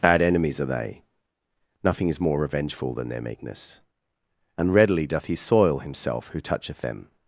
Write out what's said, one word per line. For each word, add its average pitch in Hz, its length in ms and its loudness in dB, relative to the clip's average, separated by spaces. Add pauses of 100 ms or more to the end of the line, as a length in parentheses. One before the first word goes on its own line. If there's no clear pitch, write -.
Bad 87 220 6
enemies 82 360 2
are 71 60 -2
they: 60 380 -6 (800)
nothing 92 240 2
is 80 120 -2
more 78 200 0
revengeful 73 560 -4
than 60 140 -6
their 58 120 -8
meekness. - 600 -10 (760)
And 90 160 2
readily 98 320 6
doth 78 200 -4
he 87 100 -2
soil 92 420 4
himself 65 520 -6
who 80 120 -8
toucheth - 400 -6
them. 52 300 -8 (180)